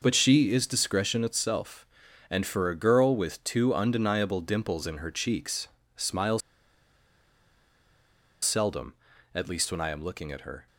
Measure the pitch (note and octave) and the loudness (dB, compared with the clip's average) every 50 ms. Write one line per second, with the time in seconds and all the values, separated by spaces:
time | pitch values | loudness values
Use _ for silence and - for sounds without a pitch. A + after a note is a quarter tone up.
0 | - B2+ A#2+ - - C3 C3+ D3+ C#3 G2 A2+ C3 - - - - - - - G2 | 2 2 2 4 6 8 8 8 6 4 2 0 0 0 -2 -2 -2 2 2 0
1 | G2+ - - A#2 A#2 A2+ - - - A2+ A2 E2+ - - - - - _ _ - | 0 2 0 -2 -2 -2 -2 -2 -2 -2 -2 -2 -4 -8 -16 -20 -20 _ _ -20
2 | - - - - - - F2+ F#2+ G2 - - G2+ F2+ F2 F2 D#2+ G#2 A2 A#2+ B2+ | -20 -20 -20 -20 -10 -4 -4 -4 -4 -2 -2 -2 0 -2 -2 2 4 4 6 6
3 | C3 C3+ C3 A2 F#2 D#2+ - - _ - - A#2+ A#2+ B2+ A2+ - G2+ A#2+ A#2+ A2+ | 6 4 2 0 -2 -4 -6 -8 _ -2 0 2 2 2 2 2 2 0 0 2
4 | A2 G#2 G#2 G#2+ G#2 F#2 G2+ F#2 E2 E2+ G#2 A2 A2 - F2 E2 D2 E2 D#2+ D2+ | 0 2 2 2 0 0 -2 -4 -2 -2 -2 -2 0 -2 -4 -4 -4 -6 -8 -6
5 | E2+ D#2+ - - - A#2+ A2+ D#2 - - - - - - _ _ _ _ _ - | -8 -8 -6 -4 -2 -2 -2 -2 -4 -6 -8 -8 -8 -12 _ _ _ _ _ -8
6 | - - - F#2 G2 A2 A2+ A2 - _ _ _ _ _ _ _ _ _ _ _ | -6 -4 -2 -2 0 0 0 -2 -4 _ _ _ _ _ _ _ _ _ _ _
7 | _ _ _ _ _ _ _ _ _ _ _ _ _ _ _ _ _ _ _ _ | _ _ _ _ _ _ _ _ _ _ _ _ _ _ _ _ _ _ _ _
8 | _ _ _ _ _ _ _ _ - - - G#2+ G#2+ G#2 - C2+ B1+ B1 - _ | _ _ _ _ _ _ _ _ -2 0 2 2 0 0 0 -4 -8 -10 -14 _
9 | _ _ - - _ _ _ F2 F2+ D2 F2+ E2+ - - F#2 E2 D#2+ D#2+ D2+ D2 | _ _ -20 -20 _ _ _ -8 -6 -4 -4 -4 -2 -2 -2 -4 -2 -4 -4 -6
10 | D#2 F2+ F2+ - E2+ D2 C#2+ C2 - C2 C2 - - _ _ | -6 -8 -8 -8 -10 -10 -10 -10 -10 -12 -12 -12 -16 _ _